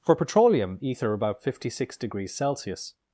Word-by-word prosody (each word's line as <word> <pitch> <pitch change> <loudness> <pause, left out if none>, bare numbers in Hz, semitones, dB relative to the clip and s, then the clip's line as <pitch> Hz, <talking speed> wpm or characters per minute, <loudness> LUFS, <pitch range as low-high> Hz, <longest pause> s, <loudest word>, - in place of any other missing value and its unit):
for 165 - +6
petroleum 170 - +4
ether 125 -5 -2
about 105 +3 -2
fifty 120 -3 -4
six 130 - -5
degrees 100 -5 -7
Celsius. 140 -2 -4
125 Hz, 155 wpm, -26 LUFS, 105-140 Hz, -, for